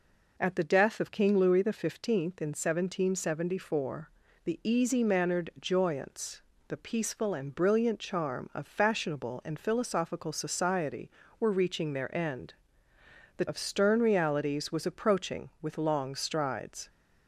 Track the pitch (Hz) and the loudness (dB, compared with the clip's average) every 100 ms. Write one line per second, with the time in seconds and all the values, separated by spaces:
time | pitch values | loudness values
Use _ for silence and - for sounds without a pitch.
0 | _ _ _ _ 190 185 160 190 214 - | _ _ _ _ -2 0 4 4 4 2
1 | 160 - 202 202 185 185 208 - 160 - | -6 2 4 6 6 4 2 -2 -6 -4
2 | - 214 160 - 151 147 180 160 185 - | -2 0 0 -4 -6 -2 -2 0 -2 0
3 | 185 190 180 156 175 185 - 151 131 143 | 0 0 -2 -2 -2 -4 -2 -2 -2 -8
4 | 160 _ _ _ - - 214 240 247 254 | -12 _ _ _ -6 -4 0 2 2 2
5 | 226 185 175 175 165 - - 185 185 139 | 4 4 4 0 -2 -10 0 2 2 0
6 | - - - - _ _ _ 151 - 226 | -8 -10 -12 -12 _ _ _ -10 -4 -2
7 | 208 - 214 160 139 131 185 226 233 208 | -2 -2 -2 -2 -4 0 2 4 2 -2
8 | - 180 151 123 - - 143 - 208 220 | -4 -2 -2 -4 -6 -8 -8 2 2 2
9 | 190 143 120 123 - 151 - 233 240 180 | -4 -4 -6 -6 -8 -4 -2 -2 0 -2
10 | 165 170 165 151 151 - 180 185 147 117 | -2 -6 -6 -6 -6 -2 0 0 -2 -6
11 | - - - _ 226 190 180 - 156 139 | -14 -20 -20 _ 0 2 0 0 -4 -2
12 | 131 165 165 127 - - _ _ _ _ | -4 -2 -2 -4 -10 -18 _ _ _ _
13 | - - - - - 147 - - 202 220 | -20 -20 -20 -6 -4 -4 -6 2 4 4
14 | 226 196 156 147 147 143 - 160 175 - | 4 4 4 2 0 -2 -2 -4 -4 -2
15 | 220 190 - - 135 _ 156 160 156 151 | 2 2 0 -8 -10 _ -8 -2 0 0
16 | 131 139 - 160 139 113 - - - _ | -2 -6 -4 -2 -2 -4 -8 -14 -18 _
17 | _ _ | _ _